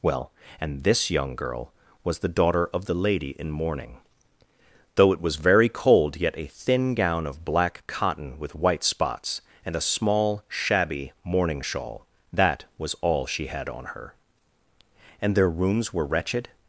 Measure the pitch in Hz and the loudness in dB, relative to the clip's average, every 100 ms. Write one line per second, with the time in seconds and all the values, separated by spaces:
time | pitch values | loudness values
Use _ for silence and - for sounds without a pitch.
0 | - 65 - _ - - 80 69 69 120 | 0 -2 -8 _ -20 -10 -8 0 2 2
1 | - 76 69 62 64 60 58 _ _ _ | 2 -2 -2 -6 -6 -6 -10 _ _ _
2 | 87 85 90 87 85 85 87 90 95 87 | -6 -2 -2 2 4 4 0 -4 -4 -2
3 | 101 98 69 - 78 76 80 69 - - | 0 -2 -4 -8 -6 -4 -4 -4 -10 -18
4 | _ _ _ _ _ _ _ _ _ - | _ _ _ _ _ _ _ _ _ 6
5 | 98 82 82 76 80 101 117 - 135 107 | 6 6 -2 0 4 6 4 2 6 6
6 | 76 78 82 80 76 - - 127 127 113 | 6 0 -4 -4 -12 -6 0 0 2 0
7 | 90 82 76 71 82 82 87 - - - | 0 0 -4 -6 -2 0 0 -4 -12 -2
8 | 98 76 71 69 76 78 90 82 - - | -2 -2 -10 -8 -10 0 0 2 -2 0
9 | 71 58 - - _ - 95 82 - - | -2 -2 -10 -10 _ -12 -8 -4 -2 0
10 | 107 107 107 104 _ - - 98 82 73 | 0 2 0 -2 _ -6 0 0 0 -4
11 | 67 _ 87 92 87 71 65 67 58 53 | -8 _ -2 0 2 -2 -6 -8 -8 -12
12 | _ _ _ - 92 69 - - 80 - | _ _ _ 2 2 2 -10 -8 -8 -2
13 | 87 76 65 - 71 71 64 62 64 - | 0 0 -2 -6 -6 -8 -8 -10 -12 -14
14 | - _ _ _ _ _ _ _ _ _ | -16 _ _ _ _ _ _ _ _ _
15 | - _ 104 98 92 82 92 110 110 87 | -20 _ 0 4 4 4 2 2 0 -2
16 | 73 80 - 120 123 _ | 0 -2 -2 -6 -8 _